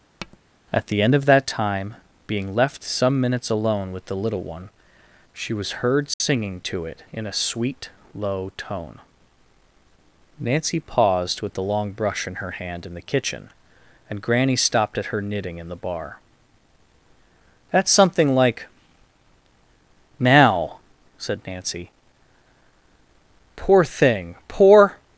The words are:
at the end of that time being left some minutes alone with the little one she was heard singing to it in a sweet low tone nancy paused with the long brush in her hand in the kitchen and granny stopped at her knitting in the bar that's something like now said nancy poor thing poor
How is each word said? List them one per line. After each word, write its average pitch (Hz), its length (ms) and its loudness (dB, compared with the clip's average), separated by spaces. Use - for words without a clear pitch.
at - 160 0
the 104 120 2
end 120 140 6
of 139 100 2
that 139 220 6
time 101 480 -4
being 98 280 -4
left 127 300 0
some 131 360 0
minutes 123 280 -2
alone 107 440 -2
with 92 140 -10
the 98 80 -6
little 101 280 -4
one 85 260 -12
she - 220 -8
was - 260 -6
heard 139 300 0
singing 101 540 -4
to 87 200 -6
it - 280 -12
in 110 140 -8
a 98 60 -8
sweet - 580 -6
low 98 440 -6
tone 85 400 -10
nancy 147 420 -4
paused 92 600 0
with 101 120 -8
the 95 80 -4
long 104 300 -4
brush 101 340 -4
in 92 100 -10
her 92 160 -10
hand 87 320 -10
in 87 100 -12
the 85 60 -10
kitchen - 500 -6
and 104 100 -8
granny 127 360 0
stopped - 420 -2
at 101 80 -4
her 104 160 -6
knitting 98 340 -6
in 85 120 -12
the 87 80 -10
bar 85 420 -8
that's 190 200 2
something 175 440 4
like 127 340 2
now 123 600 6
said - 300 -6
nancy 90 460 -10
poor 190 280 4
thing 98 500 2
poor 202 500 6